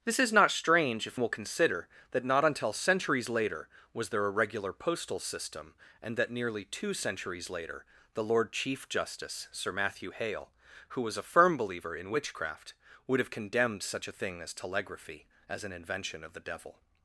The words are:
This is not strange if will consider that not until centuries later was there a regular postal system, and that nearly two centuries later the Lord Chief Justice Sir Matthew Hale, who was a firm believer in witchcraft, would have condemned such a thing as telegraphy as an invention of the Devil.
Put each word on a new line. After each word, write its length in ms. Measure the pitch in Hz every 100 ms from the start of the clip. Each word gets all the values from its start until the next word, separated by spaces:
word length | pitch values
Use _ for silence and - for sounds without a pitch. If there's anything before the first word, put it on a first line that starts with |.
This 160 | - 226
is 140 | 247
not 160 | 214 170
strange 560 | - - 170 143 113
if 140 | 107 123
will 80 | 117
consider 600 | - 101 - 160 87 - - -
that 140 | 131
not 200 | 127 135
until 280 | 156 139 117
centuries 580 | - - 185 - 135 117
later 380 | 113 104 80 - - -
was 160 | - 113
there 160 | 107 101
a 60 |
regular 400 | 98 110 113 95
postal 480 | - - 170 - 92
system, 560 | - 87 - 90 78 _ - _
and 140 | 113 117
that 160 | 113
nearly 320 | 120 120 107
two 280 | 95 - 208
centuries 580 | 190 113 95 98 87 85
later 360 | 87 82 69 - - _
the 100 | -
Lord 280 | 110 113 110
Chief 360 | - 131 135 -
Justice 580 | 104 82 - 76 - -
Sir 200 | - 104
Matthew 380 | 95 98 - 92
Hale, 400 | - 113 80 - _ - - -
who 120 | -
was 140 | 113 104
a 160 | -
firm 240 | 170 180 147
believer 380 | 104 90 85
in 160 | 80 92
witchcraft, 640 | 131 - - 80 73 - - - - -
would 140 | 127
have 100 | 117
condemned 540 | - 101 120 123 101
such 240 | - 98 -
a 100 | -
thing 240 | 101 87
as 120 | 82
telegraphy 720 | - 92 95 95 85 - 76 _ _ -
as 140 | 98
an 100 | 98
invention 520 | 87 85 95 95 80
of 80 | 80
the 80 | 85
Devil. 400 | - 82 - - _ _